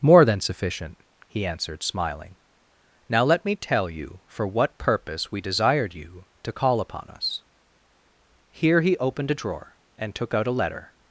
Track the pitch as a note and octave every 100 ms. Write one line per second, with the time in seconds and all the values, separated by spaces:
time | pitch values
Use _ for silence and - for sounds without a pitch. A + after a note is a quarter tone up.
0 | C#3 F3 B2 G#2 - F2+ F#2 - D#2 -
1 | _ _ _ G#2+ F#2+ D#2+ - D#2 - F#2
2 | E2 D2 E2 - _ _ _ _ _ _
3 | - A2+ C3 F3 G3 G#3 - A#2 F#2 D#2+
4 | C#2+ F#2+ _ - G2+ A2 C#3 _ - A2
5 | - D#2+ - G2+ G2 F#2+ A2+ D3 G#2 D#2+
6 | E2 F2+ - _ - - C3 A#2+ F#2+ D#2+
7 | - - - - _ _ _ _ _ _
8 | _ _ _ _ _ - D#3 E3+ E3+ F3+
9 | C3 C3+ C#3 D3 G#2 D2+ - _ _ -
10 | A2 - A#2 A2 A2 B2+ F2 - - _
11 | _